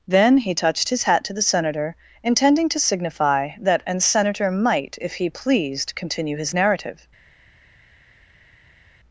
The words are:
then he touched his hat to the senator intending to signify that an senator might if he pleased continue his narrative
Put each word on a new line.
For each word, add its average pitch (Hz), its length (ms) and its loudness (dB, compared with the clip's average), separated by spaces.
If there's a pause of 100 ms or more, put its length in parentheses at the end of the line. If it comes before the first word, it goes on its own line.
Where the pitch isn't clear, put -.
then 214 320 6
he 202 160 -2
touched - 340 0
his 254 160 -2
hat - 220 2
to 196 80 -10
the 214 80 -4
senator 156 520 -2 (300)
intending 285 460 4
to 302 100 -4
signify 151 720 0 (100)
that 185 260 2
an 185 140 -4
senator 202 500 0
might 185 520 -2
if - 140 -8
he 180 120 -2
pleased 160 640 -2
continue 156 440 -6
his 156 160 -6
narrative 190 520 -2 (2000)